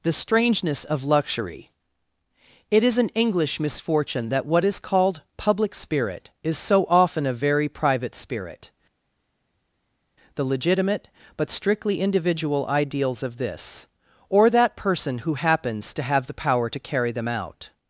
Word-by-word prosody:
The 165 Hz, -, +1 dB
Strangeness 220 Hz, -, +2 dB
of 150 Hz, -3 st, -3 dB
Luxury 140 Hz, -, -1 dB, 1.0 s
It 215 Hz, +2 st, +6 dB
is 245 Hz, -1 st, +3 dB
an 245 Hz, -3 st, +3 dB
English 205 Hz, -10 st, 0 dB
misfortune 150 Hz, -5 st, -2 dB
that 135 Hz, +1 st, -1 dB
what 170 Hz, +4 st, +3 dB
is 200 Hz, -1 st, 0 dB
called 185 Hz, -3 st, +1 dB, 0.2 s
"public 210 Hz, 0 st, 0 dB
spirit" 145 Hz, -6 st, -4 dB
is 160 Hz, -1 st, -2 dB
so 195 Hz, +4 st, +3 dB
often 175 Hz, -4 st, +4 dB
a 125 Hz, -2 st, -3 dB
very 145 Hz, +1 st, +2 dB
private 130 Hz, -6 st, -1 dB
spirit; -, -, -9 dB, 1.6 s
the 145 Hz, -, -2 dB
legitimate 185 Hz, +10 st, 0 dB, 0.3 s
but 155 Hz, -1 st, -2 dB
strictly 205 Hz, -1 st, 0 dB
individual 165 Hz, -7 st, 0 dB
ideals 140 Hz, -4 st, -1 dB
of 120 Hz, -2 st, -6 dB
this -, -, -8 dB, 0.4 s
or 210 Hz, +4 st, +7 dB
that 240 Hz, -1 st, +4 dB
person 160 Hz, -, -2 dB
who 155 Hz, +6 st, -3 dB
happens 130 Hz, -9 st, 0 dB
to 155 Hz, -, -5 dB
have 135 Hz, -1 st, 0 dB
the -, -, -12 dB
power 125 Hz, -5 st, +1 dB
to 140 Hz, +3 st, -9 dB
carry 120 Hz, -4 st, -1 dB
them 120 Hz, 0 st, -4 dB
out. 105 Hz, -9 st, -7 dB
155 Hz, 145 wpm, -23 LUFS, 135-190 Hz, 1.6 s, or